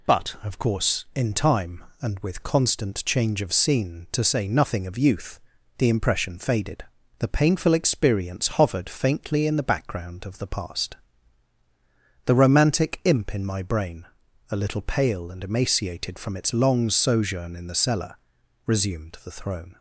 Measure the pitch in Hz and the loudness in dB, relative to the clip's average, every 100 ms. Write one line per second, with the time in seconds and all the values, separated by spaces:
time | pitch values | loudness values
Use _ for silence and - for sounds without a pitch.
0 | - 104 - - 101 - 120 95 - - | 4 2 2 -8 -10 -2 -2 0 -2 -2
1 | - - 113 101 156 113 87 90 - - | -6 -4 -2 2 2 2 0 -10 -16 -8
2 | 120 98 98 - - 143 127 - 101 98 | -6 -4 -6 -8 0 2 2 0 -6 -4
3 | - 131 113 101 95 - - 135 92 85 | -2 0 0 -2 -2 0 2 0 -2 -8
4 | 87 - 113 127 98 123 139 107 92 98 | -6 -2 0 0 0 2 2 0 -4 2
5 | 143 110 - - - _ _ - 123 113 | 2 2 -6 -18 -20 _ _ 0 2 4
6 | - 104 - 87 - 117 92 82 - _ | 2 0 -2 -6 -2 -2 -2 -10 -16 _
7 | _ _ 113 - 151 185 160 160 - - | _ _ -2 4 4 4 4 2 0 2
8 | 143 104 87 92 - - 151 95 90 - | 2 2 -2 -6 -4 4 4 2 -6 -2
9 | 135 147 - 151 151 151 139 104 - - | 0 0 -2 0 2 0 0 -2 -2 -8
10 | 87 87 98 95 98 - 87 - - - | -8 -10 -12 -10 -6 -6 -6 -8 -8 -10
11 | _ _ _ _ _ _ _ _ _ _ | _ _ _ _ _ _ _ _ _ _
12 | _ _ - 123 135 143 151 - 160 - | _ _ 2 6 8 8 6 4 -2 0
13 | 185 135 101 101 98 95 90 110 92 82 | 2 2 0 -4 -4 -4 -2 -2 -2 -8
14 | - _ _ _ _ 104 101 107 - - | -18 _ _ _ _ -4 -2 -2 -2 0
15 | 135 95 85 92 95 113 127 - 95 85 | 0 0 -6 -10 -2 0 2 0 -4 -6
16 | - 90 - 95 - 117 131 123 117 - | -10 -8 -8 -6 -2 2 4 4 2 0
17 | - 113 98 92 85 87 87 85 - 107 | 2 2 2 -4 -8 -10 -6 -2 0 -2
18 | - - _ _ _ _ - 110 98 82 | -4 -12 _ _ _ _ 0 0 0 -4
19 | 78 - - - 104 90 85 - | -12 -16 -16 -8 -6 -6 -10 -18